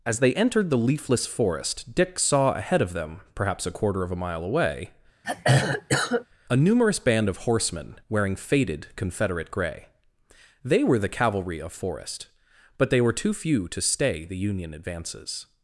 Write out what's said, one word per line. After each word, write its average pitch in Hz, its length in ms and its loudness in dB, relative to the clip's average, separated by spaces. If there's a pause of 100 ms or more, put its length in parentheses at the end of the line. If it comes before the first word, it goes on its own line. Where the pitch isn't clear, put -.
As 113 160 -2
they 127 140 6
entered 208 380 2
the 127 80 4
leafless 127 480 0
forest - 640 -4
Dick 180 240 0
saw 135 360 2
ahead 160 280 0
of 92 120 0
them, 80 280 -8 (140)
perhaps 98 320 -2
a 87 40 -4
quarter 95 300 -2
of 90 100 -4
a 90 100 -4
mile 85 220 -4
away, 90 480 -2 (1600)
a 123 60 4
numerous 208 420 4
band 110 300 2
of 92 100 -2
horsemen 90 680 -2
wearing 101 300 0
faded 101 580 0
Confederate 90 560 -4
gray. - 380 -6 (720)
They 165 180 2
were 151 180 4
the 95 100 0
cavalry 95 500 0
of 82 140 -10
Forrest, - 540 -8 (500)
but 135 120 2
they 127 120 4
were 117 100 4
too 208 220 -2
few 123 340 0
to 87 140 -6
stay 95 420 -2
the 92 140 -8
Union 92 360 -4
advances. - 760 -10 (160)